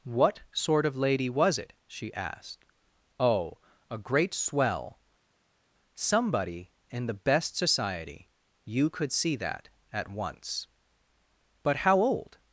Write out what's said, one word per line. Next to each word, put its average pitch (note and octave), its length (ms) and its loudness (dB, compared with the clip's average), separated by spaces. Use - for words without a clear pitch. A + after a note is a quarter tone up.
'What C3 380 2
sort D3+ 340 0
of C#3 120 -2
lady C3+ 320 0
was C#3+ 300 2
it?' - 140 -12
she - 280 -12
asked. - 520 -10
'Oh, G#2 400 2
a A#2 80 -8
great C#3 360 0
swell. G#2+ 640 -2
Somebody G2+ 760 0
in B2 140 -4
the A2+ 80 -2
best C#3 420 2
society F#2 720 -2
you C3 240 2
could D3+ 240 -2
see D#3+ 240 0
that F#2 320 -6
at G#2 160 -4
once.' - 580 -8
'But C#3+ 140 2
how F#3+ 240 4
old? - 380 0